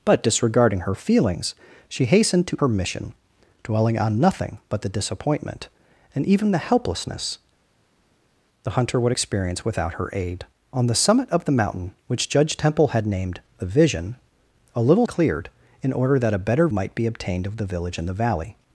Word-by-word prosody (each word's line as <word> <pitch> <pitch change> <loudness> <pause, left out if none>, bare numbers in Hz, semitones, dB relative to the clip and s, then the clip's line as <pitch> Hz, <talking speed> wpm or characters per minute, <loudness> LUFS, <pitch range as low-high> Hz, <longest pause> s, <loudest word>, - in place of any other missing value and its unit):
But, - - +4
disregarding 115 -4 +3
her 95 +3 -3
feelings, 220 - +1 0.3
she 135 - -1
hastened 185 - +4
to - - -4
her 145 - +2
mission, 100 -7 -3 0.5
dwelling 110 +1 +1
on 110 +1 0
nothing 180 - +1
but 105 - -4
the 100 - -5
disappointment, 125 +9 -4 0.4
and 140 +3 -2
even 200 +2 +3
the 175 - +3
helplessness, 245 +10 -2 1.2
the - - -5
hunter 125 0 0
would 120 0 +2
experience 95 -7 -2
without - - -3
her - - -5
aid. 90 -2 -6 0.3
On 125 -1 +1
the 115 - 0
summit 245 - +5
of 170 0 +1
the 150 - 0
mountain 95 -8 -1 0.2
which 125 -2 -1
Judge 150 +2 +3
Temple 155 0 +3
had 110 -2 -1
named 95 -3 -4 0.2
the - - -7
"Vision," 110 - +2 0.6
a 120 - 0
little 235 - +6
cleared, 170 -9 -1 0.3
in 135 - 0
order 135 +1 +2
that 115 -4 +1
a - - 0
better 115 - +3
might 95 -2 -3
be 115 - -1
obtained 100 -5 -4
of 105 +3 -8
the 110 - -4
village 90 -2 -6
and 85 - -6
the 95 - -5
valley. 115 +3 -2
115 Hz, 180 wpm, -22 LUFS, 100-150 Hz, 1.2 s, little